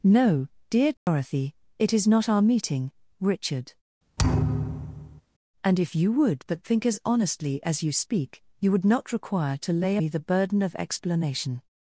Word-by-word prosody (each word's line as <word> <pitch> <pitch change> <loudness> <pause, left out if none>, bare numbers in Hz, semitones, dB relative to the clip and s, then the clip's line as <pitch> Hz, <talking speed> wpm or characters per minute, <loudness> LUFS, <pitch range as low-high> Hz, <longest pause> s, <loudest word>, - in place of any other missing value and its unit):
No, 195 - +5 0.2
dear 275 +7 +4
Dorothy' 140 - -2 0.2
'It 220 0 +1
is 220 -2 +3
not 220 +1 +5
our 210 -2 +4
meeting, 175 - +2 0.3
Richard; 170 -9 -2 1.9
and 185 -1 +4
if 175 - -2
you 175 +6 +2
would 245 - +2
but 170 0 -5
think 230 +1 0
as 230 -2 +1
honestly 165 -12 0
as 165 -1 -1
you 155 - 0
speak, 145 - -2 0.2
you 195 -1 +3
would 200 -1 +1
not 235 +6 +3
require 185 -11 -2
to 175 +5 -4
lay 185 +4 +1
me 160 -6 0
the 165 - -3
burden 190 +5 +1
of 190 -4 -2
explanation. 145 -8 -3
185 Hz, 155 wpm, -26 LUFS, 150-215 Hz, 1.9 s, No